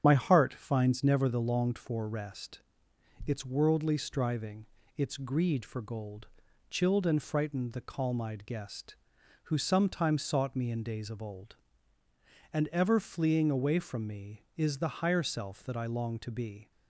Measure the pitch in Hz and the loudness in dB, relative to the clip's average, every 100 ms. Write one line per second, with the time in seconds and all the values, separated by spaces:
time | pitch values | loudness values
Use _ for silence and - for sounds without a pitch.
0 | 147 143 - 180 127 - - 135 127 127 | 8 6 8 6 6 0 0 4 4 4
1 | 139 139 131 120 117 120 120 120 - 113 | 4 4 2 2 0 0 0 -2 -6 -4
2 | 107 110 104 - - - _ _ _ _ | -4 -4 -8 -12 -18 -18 _ _ _ _
3 | _ - 113 143 127 135 156 160 156 151 | _ -8 -4 -4 -2 2 4 4 2 -2
4 | - 143 123 120 107 107 110 _ _ - | -2 -2 0 -2 -6 -10 -16 _ _ -6
5 | 139 - 131 143 180 139 - 123 104 113 | -4 -4 -2 0 2 0 -4 -10 -6 -8
6 | 104 104 - - _ _ _ - 185 202 | -8 -12 -16 -20 _ _ _ 0 2 2
7 | 175 151 - 151 151 135 123 120 - - | 2 0 0 -2 -2 -2 -4 -6 -10 -4
8 | 127 123 113 107 101 113 101 - - - | -2 -2 -4 -8 -8 -8 -8 -14 -16 -20
9 | _ _ _ _ - 151 - 190 202 - | _ _ _ _ -4 -2 2 4 2 2
10 | 160 151 - 139 135 127 120 113 110 110 | 0 0 0 0 0 -2 -2 -2 -4 -6
11 | 107 107 107 95 98 - _ _ _ _ | -6 -8 -10 -12 -16 -20 _ _ _ _
12 | _ _ _ - - 156 151 175 185 226 | _ _ _ -20 -6 -2 0 0 2 2
13 | - - 160 160 156 131 139 170 - 120 | 0 0 2 4 2 2 2 0 -2 -6
14 | 107 104 98 110 _ - 156 135 156 - | -6 -8 -12 -16 _ -2 -2 0 -6 -2
15 | 170 180 151 - 98 92 - 117 117 117 | 0 0 0 -4 -8 -10 -8 -6 -4 -2
16 | 117 113 - 113 113 101 107 _ | -2 -4 -6 -6 -8 -10 -20 _